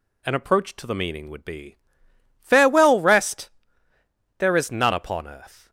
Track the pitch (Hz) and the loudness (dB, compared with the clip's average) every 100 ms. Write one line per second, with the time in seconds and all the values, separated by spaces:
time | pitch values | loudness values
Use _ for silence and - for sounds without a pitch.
0 | _ _ - 131 - 190 190 - 120 98 | _ _ -6 -6 0 -2 -2 -16 -8 -4
1 | 87 78 76 73 80 78 71 _ _ _ | -4 -8 -14 -16 -14 -14 -16 _ _ _
2 | _ _ _ _ _ 262 277 302 311 233 | _ _ _ _ _ 4 4 6 4 4
3 | 170 208 - - - _ _ _ _ _ | 4 2 0 -12 -18 _ _ _ _ _
4 | _ _ _ _ 185 175 - 113 120 90 | _ _ _ _ 0 0 -2 -2 0 0
5 | - 87 76 71 - _ _ | -6 -8 -8 -20 -20 _ _